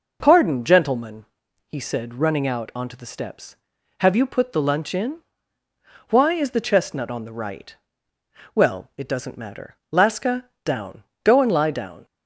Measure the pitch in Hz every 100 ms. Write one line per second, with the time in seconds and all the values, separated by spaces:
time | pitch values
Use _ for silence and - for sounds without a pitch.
0 | _ _ - 349 208 131 120 180 147 123
1 | 113 107 107 _ _ _ _ 147 - 131
2 | 120 120 156 156 139 123 113 123 123 123
3 | 123 - 113 - - _ _ _ _ _
4 | 190 196 262 - 247 160 143 147 156 180
5 | 233 330 _ _ _ _ _ _ _ -
6 | _ 226 294 349 277 - - 190 - 139
7 | 120 120 113 113 107 87 - - _ _
8 | _ _ _ - - - 147 95 - -
9 | 135 127 131 - 110 - - _ _ 165
10 | 214 220 247 247 - _ - 123 95 -
11 | _ _ - 262 247 160 156 135 95 87
12 | - _